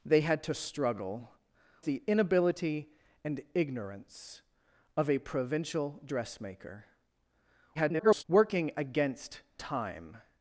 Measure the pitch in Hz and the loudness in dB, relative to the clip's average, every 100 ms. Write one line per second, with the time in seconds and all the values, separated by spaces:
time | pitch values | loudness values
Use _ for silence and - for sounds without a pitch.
0 | 135 151 156 156 - 147 - - 131 104 | 4 4 4 0 -2 -6 -6 -2 -2 0
1 | 95 113 117 _ _ _ _ _ - 139 | -6 -8 -12 _ _ _ _ _ -6 -4
2 | - 214 185 180 175 170 165 151 147 _ | 0 2 4 4 4 2 -2 -4 -8 _
3 | _ _ 156 143 - 180 151 123 101 101 | _ _ -6 -6 -4 -2 -2 -4 -8 -12
4 | - - - - _ _ _ _ _ - | -18 -20 -20 -20 _ _ _ _ _ -2
5 | 147 139 - 143 123 151 160 165 143 147 | 2 0 0 -4 0 -2 -2 -2 -4 -6
6 | 135 131 110 - 101 95 - 104 - _ | -6 -4 -4 -10 -12 -12 -16 -16 -20 _
7 | _ _ _ _ _ _ _ 156 151 160 | _ _ _ _ _ _ _ -2 0 4
8 | 214 202 - 185 214 185 156 - 139 127 | 6 6 6 4 4 2 -2 -4 -2 0
9 | 143 123 - - _ - - 135 104 80 | 0 -2 -12 -18 _ -16 -6 -6 -6 -8
10 | 82 104 _ _ | -14 -20 _ _